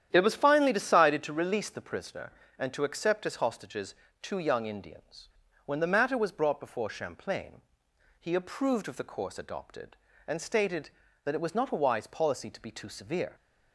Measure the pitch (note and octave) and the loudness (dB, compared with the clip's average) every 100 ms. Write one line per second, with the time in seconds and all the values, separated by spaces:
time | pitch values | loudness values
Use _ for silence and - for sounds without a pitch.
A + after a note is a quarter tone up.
0 | _ F3 G3 - C#4+ D4 C#4 G3+ - F#3 | _ 8 8 8 6 8 4 2 4 8
1 | D3+ D3 D#3 D3+ F3 G#3 F#3 A#2+ - G2+ | 8 6 -4 -4 -2 -2 -4 -12 -8 -8
2 | - F2+ - _ - - C3 C#3+ C#3+ - | -8 -14 -14 _ -20 -8 -8 -2 -4 0
3 | G#3+ G#3+ E3+ - B2 - G2+ G#2 G2 - | -2 0 -4 -4 -4 -4 -12 -10 -10 -14
4 | _ _ - G3 D3+ B2 A2 G#2 E2 - | _ _ -8 -4 0 0 -2 -8 -12 -20
5 | _ - - _ _ _ - C#3+ E3+ G3+ | _ -20 -20 _ _ _ -8 -4 0 2
6 | B3 C4 G#3 - D3+ C#3 A#2+ - G#2+ - | 2 0 -4 0 0 0 -8 -8 -8 -6
7 | F#2 E2+ - D#3+ E2 - _ _ _ _ | -12 -10 -6 -6 -8 -20 _ _ _ _
8 | _ _ E3+ F3 F3+ - C4+ A#3+ E3+ C3 | _ _ -4 -4 -4 -4 0 0 -4 -10
9 | - - F#2 - D2+ D#2 - - - _ | -10 -8 -8 -10 -10 -12 -12 -18 -18 _
10 | _ _ - E3 - A3+ G3+ F3 - _ | _ _ -8 -8 -2 -2 0 -4 -10 _
11 | _ _ - D3+ E3 G#3+ C4+ G3 C#3 A2+ | _ _ -6 -4 -4 -4 -4 0 0 0
12 | - - D#3 B2+ A2 - A2+ - G#2 - | -6 -2 -2 -2 -8 -14 -16 -14 -16 -16
13 | G#2 F3 A2+ - _ _ _ | -8 -6 -6 -10 _ _ _